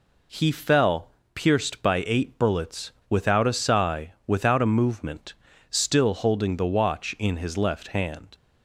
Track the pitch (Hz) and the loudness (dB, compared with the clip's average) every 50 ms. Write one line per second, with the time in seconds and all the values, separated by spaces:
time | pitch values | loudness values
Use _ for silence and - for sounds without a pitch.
0 | _ _ _ _ _ _ - - 160 156 139 - - - 147 147 127 95 85 82 | _ _ _ _ _ _ -4 0 0 0 0 -2 0 2 4 4 4 4 2 0
1 | - - _ _ _ _ _ - - 160 151 127 - - - - - 101 92 90 | -4 -12 _ _ _ _ _ 0 2 2 2 2 0 -4 -10 -2 0 0 0 0
2 | - - 113 123 131 - - _ 120 110 98 87 80 - - - - - _ _ | -2 0 0 -2 -2 -4 -2 _ 0 2 2 0 -4 -6 -10 -14 -14 -16 _ _
3 | _ _ 101 98 - 107 101 107 113 123 120 - - - 117 104 95 85 80 78 | _ _ -2 0 2 2 2 4 2 2 -2 -2 0 2 2 2 2 0 -2 -6
4 | 78 80 - _ _ - 101 98 - 117 123 131 123 110 110 117 120 123 117 107 | -8 -12 -16 _ _ -2 -2 0 2 0 2 2 2 2 2 2 2 0 -2 -4
5 | - 76 73 - _ - - _ _ _ _ _ _ _ - - - - - 143 | -8 -10 -10 -10 _ -20 -20 _ _ _ _ _ _ _ -4 -4 -2 2 2 2
6 | 135 110 95 - - 113 110 104 104 98 92 87 92 90 92 107 110 95 76 - | 2 2 0 0 0 0 0 2 0 -2 0 0 -2 0 2 2 2 0 -2 -4
7 | - - - - 107 101 90 82 92 85 82 98 104 95 78 - - - - 101 | -8 -12 -8 -2 -2 -2 -2 -2 -6 -6 -2 -2 -2 -2 -2 -4 -10 -6 -4 -4
8 | 92 82 73 - - - - _ _ _ _ _ | -4 -4 -6 -12 -16 -20 -20 _ _ _ _ _